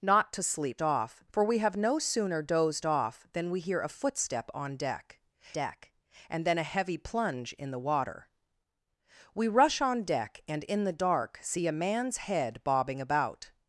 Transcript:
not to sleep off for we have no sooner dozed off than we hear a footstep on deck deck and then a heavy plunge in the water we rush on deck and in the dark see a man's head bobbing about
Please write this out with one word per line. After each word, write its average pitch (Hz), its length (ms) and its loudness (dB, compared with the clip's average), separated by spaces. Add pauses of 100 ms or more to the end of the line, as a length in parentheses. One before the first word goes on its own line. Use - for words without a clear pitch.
not 196 320 4
to 190 100 -4
sleep 147 380 -2
off 143 520 0
for 208 120 4
we 226 160 4
have 208 160 2
no 226 220 2
sooner 190 440 0
dozed 160 420 2
off 139 480 0
than 175 180 -4
we 185 100 -2
hear 175 200 -2
a 151 80 -4
footstep - 640 -4
on 139 220 -6
deck 131 440 -6 (300)
deck - 420 -6 (360)
and 165 160 -4
then 170 140 4
a 165 40 0
heavy 180 340 -2
plunge 147 580 -4
in 139 160 -8
the 127 80 -6
water 139 520 -2 (1040)
we 226 140 2
rush 262 320 6
on 247 220 0
deck 139 460 -2
and 151 160 -4
in 202 200 -2
the 185 80 0
dark 160 500 0
see 175 240 -2
a 160 60 2
man's 214 460 -2
head 135 460 -2
bobbing 135 360 0
about 135 500 -2 (180)